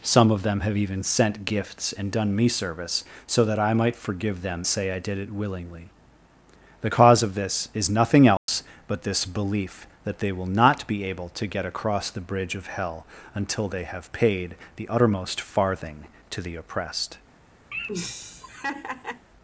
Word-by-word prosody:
Some 115 -1 +7
of 105 -3 0
them 100 -2 0
have 105 -1 -1
even 95 -2 -2
sent 105 -3 +2
gifts 100 -1 -3
and 100 -1 -5
done 105 -1 0
me 115 +4 +4
service, 90 -8 -1 0.2
so 120 - +4
that 110 -1 -1
I 105 +1 +3
might 115 +1 +2
forgive 100 -2 -4
them 90 -2 -5
say 95 -3 +1
I 95 - -4
did 100 +2 -5
it 100 +3 -7
willingly; 95 -3 -8 0.9
the - - -2
cause 120 -1 +9
of 105 -5 -1
this 100 -2 -1
is 105 -2 +1
nothing 115 +6 +8
else 120 - +3 0.3
but - - -5
this - - +1
belief 100 0 -4 0.2
that - - -6
they 100 -2 -1
will 90 0 -7
not 115 +9 +5
be 105 -4 -3
able 95 -2 -6
to 110 - -4
get 95 -1 -4
across 100 +2 -2
the 105 - -9
bridge 95 +1 -4
of 95 -2 -10
hell 85 -5 -6 0.3
until 100 +1 -2
they 95 -2 -6
have 80 - -11
paid 95 -7 +1 0.2
the - - -10
uttermost 105 -4 +2
farthing 80 -6 -2 0.2
to - - -6
the 85 -2 -9
oppressed." 80 - -5
100 Hz, 170 wpm, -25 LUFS, 95-110 Hz, 0.9 s, cause